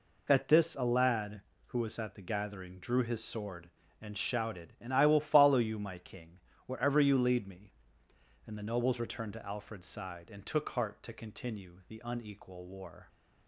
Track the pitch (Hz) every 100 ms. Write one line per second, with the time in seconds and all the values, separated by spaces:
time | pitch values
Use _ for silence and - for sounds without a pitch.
0 | _ _ - 135 - 151 - 139 123 123
1 | 127 117 104 104 _ _ _ 123 113 -
2 | 107 - 90 104 104 98 92 92 101 123
3 | 117 117 - 113 104 90 85 _ _ _
4 | 107 101 - 120 113 90 82 - 117 131
5 | 151 151 151 147 143 135 110 107 101 90
6 | - 92 82 87 _ _ - 127 135 143
7 | 143 131 123 123 101 90 104 _ _ _
8 | _ _ _ _ - 104 104 120 123 120
9 | 113 - 113 107 101 104 - 101 - -
10 | 95 87 80 101 - 151 - - 104 -
11 | - - 110 - 123 104 92 90 - 110
12 | 120 120 107 101 - 90 90 95 90 82
13 | - _ _ _